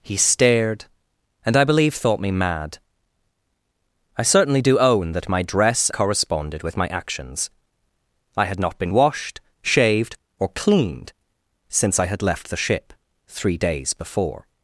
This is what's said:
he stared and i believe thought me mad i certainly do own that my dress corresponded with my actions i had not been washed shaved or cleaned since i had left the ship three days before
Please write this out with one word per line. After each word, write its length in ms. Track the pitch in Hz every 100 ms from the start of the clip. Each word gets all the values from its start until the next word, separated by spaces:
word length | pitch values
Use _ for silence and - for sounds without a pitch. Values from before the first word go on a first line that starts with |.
he 160 | - 101
stared 680 | - - 123 117 110 110 - _ _ _ _ _
and 120 | - 123
i 60 |
believe 320 | 143 156 151
thought 240 | - 120 107
me 120 | 98
mad 460 | 95 92 80 76 - _ _ _ _ _ _ _ _ _ _ _ _ _ -
i 60 |
certainly 380 | 120 196 147 139
do 160 | 131 127
own 360 | 127 110 85
that 160 | 82 -
my 120 | 92
dress 480 | 87 95 107 120 -
corresponded 720 | - 101 104 - 78 76 78
with 160 | 82 95
my 100 | 90
actions 640 | 90 - - 65 71 - _ _ _ _ _ _ _ _ -
i 100 | 101
had 140 | 95
not 180 | 90 -
been 160 | 87
washed 480 | 104 147 - - - _ _
shaved 540 | - - 113 107 117 - _ _
or 100 | 95
cleaned 640 | - - 208 104 64 57 _ _ _ _ _ _
since 300 | - 104 -
i 80 | 90
had 140 | 101
left 280 | 98 80 -
the 80 | 87
ship 340 | - 104 _ - _ _ _
three 300 | - 101 85
days 360 | 87 76 65
before 560 | - - - 85 50 _ _